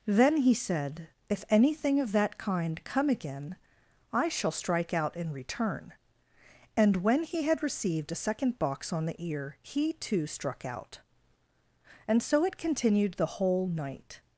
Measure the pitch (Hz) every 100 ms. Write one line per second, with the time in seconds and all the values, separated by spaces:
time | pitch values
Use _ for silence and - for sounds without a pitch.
0 | - 202 269 311 254 233 - 165 143 160
1 | 160 _ _ 202 - 214 269 311 285 277
2 | 247 202 208 - - 180 165 160 - 269
3 | 285 254 143 139 143 185 _ _ _ _
4 | _ 226 330 - 180 - - 170 170 170
5 | 151 170 170 139 131 - 220 143 - -
6 | _ _ _ _ - - _ - 208 190
7 | 202 269 320 330 302 320 294 - 196 160
8 | 156 170 - 220 254 240 143 139 - 165
9 | 160 - 170 147 139 - - 285 311 -
10 | - 202 151 - 143 - 131 123 - -
11 | _ _ _ _ _ _ _ _ _ -
12 | - 226 - 294 370 - 330 302 233 208
13 | 202 - 160 - 190 185 185 160 139 131
14 | _ - _